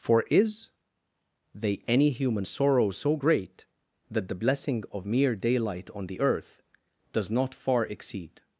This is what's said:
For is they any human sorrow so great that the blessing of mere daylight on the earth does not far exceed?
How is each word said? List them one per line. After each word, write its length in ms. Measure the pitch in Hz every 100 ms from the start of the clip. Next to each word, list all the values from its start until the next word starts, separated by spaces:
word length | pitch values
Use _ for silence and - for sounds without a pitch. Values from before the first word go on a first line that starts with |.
For 220 | - 113 -
is 400 | 156 220 - - _ _ _ _ _ _ _ _
they 300 | 107 107 101 -
any 220 | 123 147
human 380 | 120 131 107 95
sorrow 440 | - 143 131 107
so 280 | 95 147 156
great 500 | 143 143 92 - - _ _ _ _
that 200 | 107 92
the 80 | 92
blessing 480 | 113 139 - 120 104
of 160 | 101 92
mere 280 | 120 139
daylight 540 | 107 117 123 110 90 -
on 120 | 101 92
the 140 | 92
earth 420 | 139 90 - _ _ _ _ _ _
does 160 | 113 95
not 240 | 117 131
far 320 | - - 123 113
exceed? 560 | - - 104 82 - _